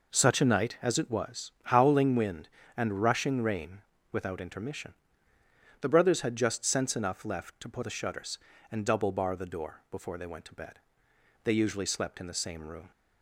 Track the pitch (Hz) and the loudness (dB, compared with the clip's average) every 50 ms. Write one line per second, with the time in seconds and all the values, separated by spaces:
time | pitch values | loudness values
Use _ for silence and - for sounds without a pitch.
0 | _ _ - - - 127 - - 147 127 110 95 107 120 - - - 123 113 - | _ _ 0 4 4 6 6 6 4 4 4 4 2 -2 -4 -4 -4 -2 -2 -2
1 | 156 - 117 101 - - - - - - _ _ _ - 127 123 127 147 147 139 | -2 -2 -2 -4 -4 -6 -10 -16 -16 -16 _ _ _ 4 6 6 8 8 6 6
2 | 139 139 127 120 110 101 87 80 82 - _ - - - - - 120 110 98 95 | 4 4 4 4 2 0 -2 -6 -12 -18 _ -20 -20 -12 -4 -2 0 0 2 4
3 | 107 117 123 - - 143 135 127 113 110 101 87 76 82 92 104 _ _ _ _ | 4 4 4 4 0 -2 0 0 0 0 -2 -2 -6 -10 -14 -20 _ _ _ _
4 | _ _ - 110 - 98 92 90 92 87 - 95 104 135 147 - - - - _ | _ _ -8 -6 -4 -4 -6 -6 -8 -10 -8 -8 -8 -8 -8 -10 -12 -14 -18 _
5 | _ _ _ _ _ _ _ _ _ _ _ _ _ - - _ - 131 143 165 | _ _ _ _ _ _ _ _ _ _ _ _ _ -20 -14 _ -2 4 6 6
6 | 180 185 170 - - 123 120 113 123 117 - - - - - 135 131 127 - 123 | 6 6 4 2 0 -4 0 2 2 2 2 0 -2 0 0 0 0 0 -2 -2
7 | 107 92 92 - - 107 98 85 - - _ _ - - - 127 120 110 - - | -2 -2 -4 -4 -6 -6 -6 -6 -8 -12 _ _ -16 -12 -8 -8 -8 -6 -6 -4
8 | - 98 87 - - - - - _ - - - - - - 110 104 120 110 101 | -6 -6 -6 -6 -10 -10 -12 -12 _ -20 -20 -20 -16 -8 -6 -4 0 0 0 2
9 | 107 98 95 98 95 92 92 90 92 87 92 85 78 78 - - _ _ - - | 0 0 0 0 -2 -2 -2 -4 -8 -8 -6 -8 -8 -8 -10 -16 _ _ -12 -10
10 | - - 87 87 87 85 82 80 - - - - 80 - - - _ _ _ _ | -8 -8 -8 -8 -10 -10 -10 -12 -14 -16 -14 -14 -14 -14 -14 -20 _ _ _ _
11 | _ _ _ _ _ _ _ _ _ 117 110 110 110 104 95 98 95 - - - | _ _ _ _ _ _ _ _ _ 2 2 4 2 2 0 -2 -4 -4 -2 -4
12 | 92 85 _ - 92 87 87 - - 92 85 80 78 78 82 82 87 92 _ _ | -4 -6 _ -12 -12 -8 -6 -6 -6 -6 -8 -10 -12 -12 -12 -14 -16 -20 _ _
13 | _ _ _ _ | _ _ _ _